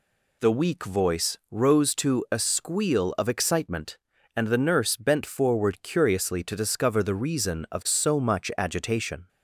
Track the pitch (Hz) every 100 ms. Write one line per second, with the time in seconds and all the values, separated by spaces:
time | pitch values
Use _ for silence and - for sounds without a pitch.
0 | _ _ _ _ 113 113 175 147 104 95
1 | 92 85 - - _ 101 131 151 143 -
2 | 143 127 - 110 - - - 185 208 113
3 | 90 - 110 123 - 165 - 85 76 -
4 | _ _ _ - 110 120 143 170 110 -
5 | 117 151 - - 131 117 104 - - 175
6 | 139 92 - 90 90 101 107 - 131 110
7 | 101 98 139 160 98 82 - - - -
8 | 156 151 120 87 - - 90 - - 113
9 | - 76 90 _